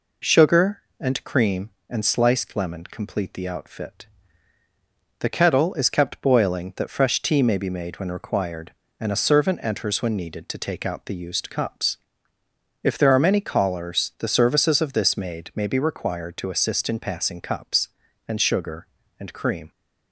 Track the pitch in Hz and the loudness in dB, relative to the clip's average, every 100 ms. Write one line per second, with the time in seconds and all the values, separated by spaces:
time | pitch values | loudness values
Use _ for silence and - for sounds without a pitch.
0 | _ _ - - 156 170 190 208 _ _ | _ _ 2 6 8 6 4 -2 _ _
1 | 139 135 - - 110 92 104 _ _ 117 | -2 -2 0 2 2 0 -6 _ _ -4
2 | - - 120 127 - 113 90 82 87 - | -2 2 2 2 -2 -4 -4 -6 -12 -8
3 | 104 - 95 - 92 90 - - 78 _ | -6 -4 -4 -6 -6 -6 -10 -10 -10 _
4 | - _ _ _ _ _ _ _ _ _ | -20 _ _ _ _ _ _ _ _ _
5 | _ _ 113 - 175 131 165 185 - - | _ _ -4 4 4 4 2 0 0 2
6 | 143 - 139 123 95 87 90 - 101 - | 0 0 4 4 4 0 -6 -6 -6 0
7 | 135 - - 151 123 98 95 90 87 - | 0 0 0 2 4 2 -2 -4 -6 -6
8 | 92 90 - 104 90 82 80 _ _ _ | -6 -6 -2 -2 -2 -6 -12 _ _ _
9 | 110 101 - 147 143 139 117 104 107 - | -4 -2 4 4 4 -2 -2 -2 -4 -2
10 | 117 107 85 80 - 110 - 90 98 82 | -2 -2 -4 -8 -12 -8 -6 -4 -4 -6
11 | - 90 87 87 - - - _ - - | -8 -8 -6 -8 -6 -4 -4 _ -6 -6
12 | _ _ _ _ _ _ _ _ - - | _ _ _ _ _ _ _ _ -2 4
13 | 143 131 165 208 - 113 98 90 87 - | 4 6 4 2 0 0 2 0 -4 -4
14 | - _ 113 - 120 147 - 147 147 117 | -6 _ -2 2 4 4 2 0 0 0
15 | 98 - 92 82 82 - 104 131 151 - | 0 0 -4 -8 -8 -4 0 0 0 -2
16 | 95 87 85 - 95 90 - 104 - 113 | -6 -4 -8 -6 -6 -2 -2 -2 -4 -4
17 | - 87 - 87 - 90 - - - _ | -4 -4 -6 -8 -6 -6 -2 -4 -4 _
18 | _ _ - 107 - 104 80 80 - _ | _ _ -8 -2 0 0 -4 -10 -14 _
19 | _ _ 98 - 131 87 80 _ _ _ | _ _ -14 -4 -4 -4 -10 _ _ _
20 | _ | _